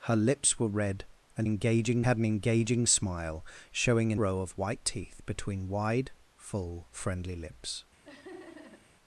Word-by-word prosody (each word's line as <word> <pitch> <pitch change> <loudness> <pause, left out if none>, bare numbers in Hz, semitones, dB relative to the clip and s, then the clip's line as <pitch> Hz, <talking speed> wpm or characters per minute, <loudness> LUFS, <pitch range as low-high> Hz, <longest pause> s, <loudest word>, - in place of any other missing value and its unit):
Her 115 - +2
lips 115 +6 +4
were 115 -2 +1
red, 100 -2 -2 0.3
and 110 -1 0
engaging 115 +3 +2
had 125 0 +4
an 115 - +1
engaging 115 +2 +2
smile, 85 -7 +3 0.3
showing 115 -2 +3
an 110 - 0
row 95 -4 +1
of 95 +1 -8
white 95 0 -3
teeth - - -4
between 95 -2 -6
wide, 110 +6 -1 0.2
full, 85 -3 -8
friendly 90 -2 -6
lips. 80 -2 -8
105 Hz, 140 wpm, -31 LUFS, 95-115 Hz, 0.3 s, lips